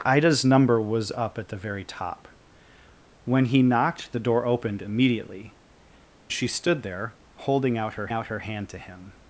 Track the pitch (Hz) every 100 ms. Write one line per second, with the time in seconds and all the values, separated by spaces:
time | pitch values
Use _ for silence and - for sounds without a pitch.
0 | 131 139 160 143 131 135 131 117 107 113
1 | 104 - 110 - 98 101 104 98 92 -
2 | 90 - - _ _ - - - - _
3 | _ _ - 131 127 131 127 120 147 -
4 | - 120 117 117 120 120 110 101 98 110
5 | 127 113 - 95 98 _ _ _ _ -
6 | _ _ _ - 127 - 175 160 101 92
7 | 110 - - - - 139 131 117 107 107
8 | 101 113 110 107 104 107 98 90 - 92
9 | 95 -